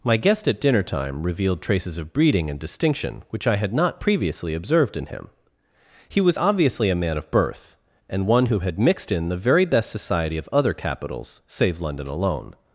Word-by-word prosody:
My 115 -3 +4
guest 210 - +2
at - - +2
dinner 135 -7 +4
time 70 -4 -5
revealed 90 +1 -1
traces 90 -4 -1
of 80 0 -9
breeding 140 - +3
and 70 0 -7
distinction 150 - -2
which 110 - -6
I 115 -4 +3
had 100 0 -2
not 170 +6 +1
previously 175 - -1
observed 135 - +1
in - - -6
him. - - -12 0.8
He - - +1
was 180 -2 +3
obviously 165 - +2
a 95 - +2
man 85 -3 -1
of 75 - -8
birth, - - 0 0.3
and 95 +1 -2
one 125 +3 +5
who 115 -4 +1
had 90 -3 -4
mixed - - +2
in 85 0 -1
the 90 - -3
very 130 - +5
best 115 -11 +1
society 85 -6 -2
of 80 - -8
other 140 -3 +3
capitals, - - -7
save 85 -2 -1
London 70 -4 -6
alone. 80 0 -3
95 Hz, 200 wpm, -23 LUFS, -, 0.8 s, one